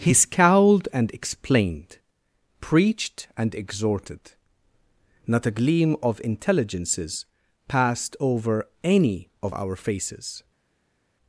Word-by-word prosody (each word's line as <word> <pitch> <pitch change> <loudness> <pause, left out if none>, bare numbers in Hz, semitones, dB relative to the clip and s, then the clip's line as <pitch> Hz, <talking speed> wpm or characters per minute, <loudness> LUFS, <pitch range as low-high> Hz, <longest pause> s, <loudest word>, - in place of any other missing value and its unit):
He - - +4
scowled 195 +2 +7
and 120 -5 -1
explained, 115 - -2 0.6
preached 200 +8 0
and 115 -2 -2
exhorted. 105 0 -6 1.0
Not 115 +1 0
a 120 - +1
gleam 155 +8 +2
of 115 -4 -1
intelligences 100 - -2 0.4
passed 125 -2 -1
over 115 -6 -1 0.2
any 140 - +2
of 100 -1 -5
our 95 -1 -6
faces. 100 0 -7
115 Hz, 95 wpm, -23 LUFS, 105-155 Hz, 1.0 s, scowled